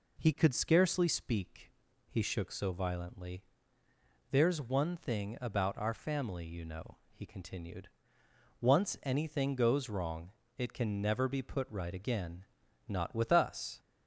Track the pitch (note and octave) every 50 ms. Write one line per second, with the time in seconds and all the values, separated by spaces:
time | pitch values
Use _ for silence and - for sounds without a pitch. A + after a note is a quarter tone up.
0 | _ _ _ - - D#3+ D3 - - D3+ B2+ - - - D#3+ F3 F#3 F3 - -
1 | F3 E3+ - - _ - A#2+ G2+ F#2 - - - - - _ _ _ _ _ _
2 | _ _ - A#2 G#2 - - A2+ F#2+ - - - G2+ F#2+ F2+ F2+ F#2 F2+ F2+ F2
3 | F2 F2 D2 F#2 F2+ F2+ F2+ F#2 _ _ _ _ _ _ _ _ _ _ _ _
4 | _ _ _ _ _ _ - C3+ D#3 F3+ F3 D#3 B2+ A2+ C3 C3+ D3 F3 F3 -
5 | - - A2+ G#2 G2+ G2+ A#2 - - A#2 G2 G#2 F#2+ G2 - - G#2 A2 A2+ -
6 | - D#3 D3+ D3 C3 G#2 F2+ F2 E2 E2 E2+ E2+ E2 E2 D#2+ D#2+ - - - _
7 | _ _ - - G#2 - - F#2+ E2+ - - F2+ E2 E2+ F2 F#2 F#2+ - _ _
8 | _ _ _ _ _ _ _ _ _ _ _ _ A2+ A#2+ C#3 F3 G3+ - - -
9 | - C#3 B2+ C#3+ D#3+ D#3 - D3 C3+ C#3 C#3 B2 A#2+ A#2 C3 C#3+ B2+ - G#2+ F#2+
10 | F2 E2 E2 E2 E2+ F#2 - _ _ _ _ - B2 B2 - - A#2+ G#2+ G2+ G2+
11 | G2+ G#2 G#2+ A2+ C3 B2+ C3+ C3+ B2 - - C#3 B2+ - A2 G2 F2 F2 F2 F#2+
12 | G#2 C3 A#2+ G#2 F2+ E2+ E2+ F2+ F#2 _ _ _ _ _ _ _ _ - G2+ F#2
13 | E2+ - - A2+ A2+ - E3+ E3+ B2 - - - - - - - _ _ _ _
14 | _